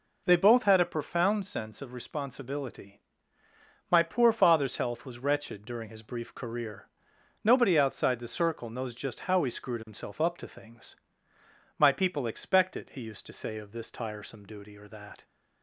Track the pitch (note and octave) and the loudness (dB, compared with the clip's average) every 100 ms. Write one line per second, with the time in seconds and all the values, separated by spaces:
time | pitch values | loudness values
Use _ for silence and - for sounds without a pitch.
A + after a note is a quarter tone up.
0 | _ _ - F3 G3 B3 - F#3 F3 D#3 | _ _ 2 6 8 6 6 4 4 -2
1 | - E3+ F#3 G#3+ F3+ - A2 G#2+ B2 B2 | -2 0 2 0 -2 -6 -6 -8 -8 -8
2 | - D3+ C#3 - B2 C#3+ C3+ - G2+ - | -6 -6 -6 -8 -6 -4 -6 -8 -16 -18
3 | _ _ _ _ _ _ _ _ _ E3+ | _ _ _ _ _ _ _ _ _ 2
4 | E3+ - A#3 A3 F3+ D#3+ C3+ - B2+ A#2+ | 2 4 4 6 6 6 2 -2 -2 -4
5 | C3 A#2+ C#3 C#3+ - G#2 G#2 A#2+ A2 A2 | -8 -4 0 0 -2 -10 -8 -8 -8 -12
6 | A2 A#2+ A#2 - B2 A#2+ A2+ G#2 - _ | -6 -6 -6 -8 -6 -4 -6 -8 -16 _
7 | _ _ _ _ G#3 B3 G#3+ D#3+ C#3 - | _ _ _ _ 2 4 6 4 4 2
8 | C#3+ A#2+ A#2 - E3 D#3 A2+ A#2+ C3 A#2 | 0 0 -4 0 0 0 -6 -4 -6 -4
9 | C3+ - - F#3 C3+ - - A#2+ A2+ G#2 | -6 -4 0 2 2 -2 -4 -6 -6 -8
10 | G#2+ - E3 - A#2 - G#2 A#2 - - | -10 -2 -2 -2 -12 -12 -16 -16 -16 -16
11 | _ _ _ _ _ _ _ _ C#3+ C3+ | _ _ _ _ _ _ _ _ 4 4
12 | F#3 D3+ A#2+ - - F#3 F3+ A2+ - - | 0 0 -4 -4 2 2 2 -6 -10 -10
13 | A2 G#2 - - B2 A2 G#2 A2+ A2 - | -10 -10 -12 -8 -6 -6 -8 -8 -8 -6
14 | A2 G#2+ G#2 G#2+ G2 G#2+ G#2 G#2 G#2 G#2 | -6 -6 -10 -12 -12 -12 -12 -14 -14 -14
15 | G#2 G2 _ _ _ _ | -14 -16 _ _ _ _